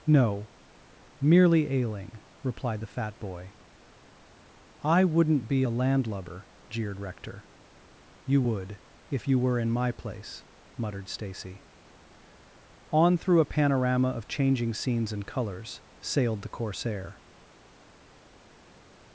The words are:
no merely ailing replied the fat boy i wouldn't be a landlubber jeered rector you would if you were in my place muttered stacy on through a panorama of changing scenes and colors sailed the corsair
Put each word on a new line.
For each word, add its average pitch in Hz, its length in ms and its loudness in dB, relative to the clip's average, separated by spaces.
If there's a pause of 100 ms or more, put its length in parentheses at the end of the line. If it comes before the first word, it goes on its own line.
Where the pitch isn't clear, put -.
no 113 420 4 (680)
merely 165 520 6
ailing 110 500 -4 (200)
replied 117 400 -4
the 113 80 -8
fat 107 320 -8
boy 92 320 -10 (1300)
i 170 220 4
wouldn't 156 420 2
be 131 180 0
a 127 100 0
landlubber 113 800 -2 (200)
jeered 104 320 -4
rector 101 460 -10 (800)
you 135 160 2
would 104 360 -4 (320)
if 135 160 -4
you 131 140 2
were 123 180 2
in 113 140 0
my 123 200 0
place - 520 -12 (320)
muttered 98 320 -6
stacy 95 560 -10 (1300)
on 170 260 4
through 175 220 4
a 151 60 4
panorama 127 640 2
of 123 180 -6
changing 120 460 0
scenes 117 400 -2
and 101 120 -6
colors 107 540 -8 (220)
sailed 113 400 0
the 104 80 -10
corsair 101 720 -6 (1900)